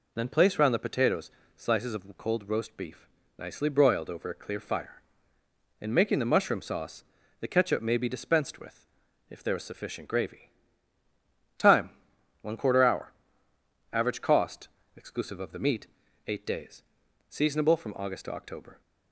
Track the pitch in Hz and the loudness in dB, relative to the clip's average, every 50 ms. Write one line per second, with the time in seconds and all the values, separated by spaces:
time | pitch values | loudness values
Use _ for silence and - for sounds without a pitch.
0 | _ _ _ 117 117 123 - 156 175 202 - - 151 135 120 113 - 117 - 127 | _ _ _ -4 -4 0 4 4 4 4 6 4 4 4 4 2 -2 -4 0 2
1 | 131 120 95 82 - - _ _ _ _ _ _ - - 113 107 113 123 110 104 | 2 2 2 0 -6 -12 _ _ _ _ _ _ 0 0 0 2 0 -4 -6 -6
2 | 95 98 98 - - 113 113 110 101 98 107 110 110 - _ - 92 80 - - | -8 -12 -18 -6 -2 -2 -2 -2 -2 -2 -2 -2 -2 -6 _ -10 -10 -10 -10 -18
3 | - _ _ _ _ _ _ - 87 90 - - 143 151 139 135 143 127 101 85 | -20 _ _ _ _ _ _ -12 -12 -10 -6 -4 -4 0 4 6 6 6 4 2
4 | 80 85 87 82 - 90 87 _ - - 104 104 - - 110 85 - - - - | -2 -6 -8 -6 -6 -8 -8 _ -8 -8 -8 -8 -4 -4 -4 -4 -4 -8 -18 -20
5 | _ _ _ _ _ _ _ _ _ _ _ _ _ _ _ _ - 107 113 156 | _ _ _ _ _ _ _ _ _ _ _ _ _ _ _ _ -6 0 2 2
6 | 208 - - 151 117 117 147 190 - - 117 95 - - 98 85 80 78 - - | 2 2 0 0 2 2 2 2 2 0 -6 -6 -4 -6 -6 -6 -6 -8 -12 -18
7 | _ _ _ _ _ _ _ _ - - - 180 185 - 151 - 113 113 120 117 | _ _ _ _ _ _ _ _ -10 0 0 0 2 2 -2 -2 0 0 0 0
8 | 123 120 127 - - _ 165 160 143 - - - - - - - _ _ _ _ | 0 -4 -6 -8 -2 _ 0 0 0 -2 -10 -16 -18 -18 -18 -20 _ _ _ _
9 | _ _ _ _ _ _ - - - 113 98 90 - - - - 107 95 - - | _ _ _ _ _ _ -18 -6 -4 -2 -2 -2 -4 -10 -10 -8 -8 -10 -8 -12
10 | 78 - - 120 110 92 - - - _ _ _ _ _ _ _ _ _ _ _ | -8 -2 0 0 0 -2 -6 -16 -20 _ _ _ _ _ _ _ _ _ _ _
11 | _ _ _ _ _ _ _ _ _ _ _ _ - 208 175 113 85 - - _ | _ _ _ _ _ _ _ _ _ _ _ _ 6 6 6 6 4 -6 -16 _
12 | _ _ _ _ _ _ _ _ - 107 110 110 - 135 123 131 127 123 101 78 | _ _ _ _ _ _ _ _ -8 -8 -6 0 0 4 4 6 6 4 2 0
13 | - - _ _ _ _ _ _ _ _ _ _ _ _ _ _ _ _ - 113 | -6 -12 _ _ _ _ _ _ _ _ _ _ _ _ _ _ _ _ -2 0
14 | 117 123 117 - - - 151 123 90 - - - - _ _ _ _ _ _ - | 0 0 -2 -2 2 4 4 4 4 0 -6 -18 -20 _ _ _ _ _ _ -20
15 | - - _ 120 117 - 101 87 95 85 - 87 101 143 123 107 - _ _ _ | -20 -8 _ -6 -6 -6 -6 -10 -10 -8 -8 -2 0 0 -2 -2 -6 _ _ _
16 | _ _ _ _ _ - 107 101 _ - 98 82 67 - - - _ _ _ _ | _ _ _ _ _ -6 -6 -6 _ -4 -6 -6 -6 -12 -20 -20 _ _ _ _
17 | _ _ _ _ _ _ - - 147 151 135 151 151 151 165 156 - 110 95 - | _ _ _ _ _ _ -4 -2 -2 0 0 2 2 2 2 2 0 -10 -8 -6
18 | 98 98 92 - - - 87 85 - - 82 78 - - - _ _ _ _ _ | -6 -6 -6 -6 -6 -8 -8 -8 -8 -10 -12 -12 -12 -16 -20 _ _ _ _ _
19 | _ _ | _ _